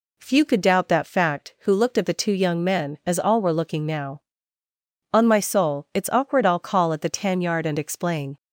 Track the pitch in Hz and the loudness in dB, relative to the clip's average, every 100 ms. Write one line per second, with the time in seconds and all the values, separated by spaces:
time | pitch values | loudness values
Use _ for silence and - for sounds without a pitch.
0 | _ _ - 269 302 220 185 185 180 165 | _ _ 0 0 2 2 4 2 2 -2
1 | - 196 165 143 - _ - 196 247 - | 0 -2 0 -2 -12 _ 0 2 2 0
2 | 180 175 - 190 185 170 175 185 143 151 | -2 -4 -2 0 0 0 -2 -2 -4 -6
3 | - 175 196 226 185 160 160 160 151 156 | -4 -2 0 0 0 -2 -2 -4 -4 -4
4 | 139 143 _ _ _ _ _ _ _ _ | -6 -10 _ _ _ _ _ _ _ _
5 | _ 214 233 214 - 202 160 143 - 196 | _ 2 4 2 2 0 0 -2 -4 -6
6 | - 233 277 269 196 175 - 196 170 156 | 0 -2 2 2 2 0 0 0 0 0
7 | 165 - 196 185 175 165 160 147 147 - | -4 -4 -2 -2 -2 -2 -2 -4 -6 -6
8 | 175 160 139 139 _ | -4 -4 -6 -12 _